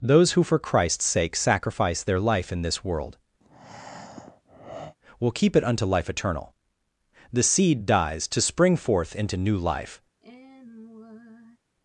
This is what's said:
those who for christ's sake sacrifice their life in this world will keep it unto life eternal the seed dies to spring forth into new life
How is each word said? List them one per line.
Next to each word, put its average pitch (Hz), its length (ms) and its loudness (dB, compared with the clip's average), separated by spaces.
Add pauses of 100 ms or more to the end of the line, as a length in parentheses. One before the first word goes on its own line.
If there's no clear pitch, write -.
those 151 280 6
who 180 100 2
for 165 160 2
christ's - 480 0
sake 85 300 0
sacrifice 98 640 0
their 92 180 -2
life 101 320 -2
in 87 120 -4
this 82 200 -4
world 80 360 -6 (2000)
will 120 120 0
keep - 260 2
it 147 80 6
unto 113 220 0
life 92 240 0
eternal 85 440 -6 (800)
the 120 100 0
seed 147 440 2
dies 82 420 0
to - 140 -2
spring 180 340 2
forth 87 400 0
into 101 220 -4
new 101 180 0
life 85 460 -4 (1800)